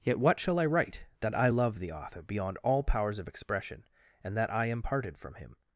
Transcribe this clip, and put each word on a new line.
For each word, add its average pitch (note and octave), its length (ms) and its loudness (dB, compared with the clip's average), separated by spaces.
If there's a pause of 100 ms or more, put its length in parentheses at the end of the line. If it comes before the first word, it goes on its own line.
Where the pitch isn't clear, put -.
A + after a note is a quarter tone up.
Yet B2 160 2
what D3+ 200 6
shall F3 200 2
I E3 60 4
write D#3 400 0 (140)
that A2 160 -2
I B2+ 140 6
love A#2+ 320 4
the F2+ 120 -6
author D#2+ 320 -10
beyond F#2+ 360 -4
all C3+ 240 2
powers G#2+ 360 2
of F2 80 -8
expression, - 580 -6 (380)
and G2+ 140 -4
that A2 140 0
I A2+ 160 0
am A#2 160 -2
parted A2+ 360 -2
from - 180 -12
him A#1 220 -14 (180)